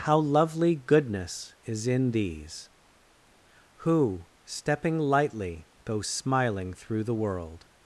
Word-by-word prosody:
How 155 0 +6
lovely 160 +3 +4
goodness 125 - +1
is 110 -1 -5
in 125 0 +2
these 85 -9 -5 1.1
who, 135 - +2 0.2
stepping 160 +2 -1
lightly, 115 - 0 0.2
go 110 -2 -3
smiling 110 -7 0
through 110 +4 -5
the 120 - -2
world! 90 -7 -5
120 Hz, 105 wpm, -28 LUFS, 95-150 Hz, 1.1 s, How